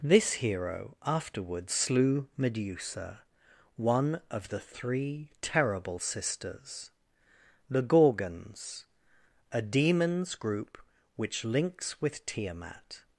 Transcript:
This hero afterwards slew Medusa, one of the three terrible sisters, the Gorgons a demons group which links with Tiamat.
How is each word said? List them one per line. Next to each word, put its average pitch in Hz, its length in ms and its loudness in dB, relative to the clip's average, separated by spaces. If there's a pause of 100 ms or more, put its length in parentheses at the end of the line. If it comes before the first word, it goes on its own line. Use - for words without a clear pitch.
This 180 300 6
hero 92 720 -2
afterwards 92 680 -2
slew 135 640 2
Medusa, 101 840 -4 (540)
one 131 460 2 (100)
of 107 180 -6
the 98 120 -6
three 143 800 -6
terrible 98 560 0
sisters, - 960 -8 (760)
the 131 140 2
Gorgons 107 1040 4 (680)
a 117 120 0
demons 170 720 2
group - 440 -4 (380)
which - 300 -6
links 147 560 -2
with - 240 -4
Tiamat. 87 800 -10 (140)